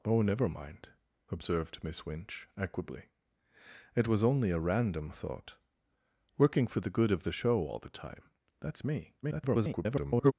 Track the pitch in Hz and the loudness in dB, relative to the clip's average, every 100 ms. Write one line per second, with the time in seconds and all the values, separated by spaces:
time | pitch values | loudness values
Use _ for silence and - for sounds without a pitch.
0 | 107 113 104 113 110 78 73 80 - _ | 2 4 4 2 0 -2 -10 -14 -20 _
1 | _ _ _ 82 - 85 80 - 82 78 | _ _ _ -8 -2 -2 -2 -8 -8 -8
2 | - 78 98 - - - 95 - 80 64 | -8 -10 -10 -14 -14 -6 -4 -4 -8 -12
3 | - _ _ _ _ _ - - - - | -16 _ _ _ _ _ -20 -20 -4 -2
4 | 113 107 113 139 107 85 82 104 113 80 | 2 4 4 4 2 2 2 2 0 -2
5 | 76 - - - - - _ _ _ _ | -6 -8 -8 -8 -12 -20 _ _ _ _
6 | _ _ _ - 143 - 120 110 95 92 | _ _ _ 2 4 4 2 0 0 2
7 | 113 90 - - 120 117 76 55 - - | 4 4 0 0 2 2 0 -6 -10 -12
8 | 65 - _ _ _ _ - - - 147 | -12 -14 _ _ _ _ -8 -6 -4 -4
9 | 78 _ 147 151 139 117 113 101 92 127 | -8 _ -6 -2 2 2 2 0 -2 -2
10 | 101 120 139 | 0 4 4